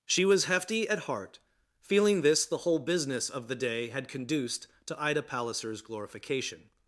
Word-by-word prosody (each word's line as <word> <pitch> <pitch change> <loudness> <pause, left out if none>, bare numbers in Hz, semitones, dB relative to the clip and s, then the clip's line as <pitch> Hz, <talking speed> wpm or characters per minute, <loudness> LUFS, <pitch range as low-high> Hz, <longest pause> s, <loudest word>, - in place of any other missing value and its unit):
She 180 - +4
was 195 -1 +6
hefty 185 +4 +1
at 215 - +2
heart, - - -7 0.4
feeling 205 -1 +4
this 150 +1 +6
the - - -3
whole 170 -2 +2
business 150 -8 -1
of 130 -4 -9
the 130 - -4
day 120 -2 -2
had 135 +1 -6
conduced 135 -2 -3 0.2
to 160 -2 -7
Ida 150 0 +1
Palliser's 115 -3 -5
glorification. 110 +4 -6
145 Hz, 165 wpm, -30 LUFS, 120-180 Hz, 0.4 s, was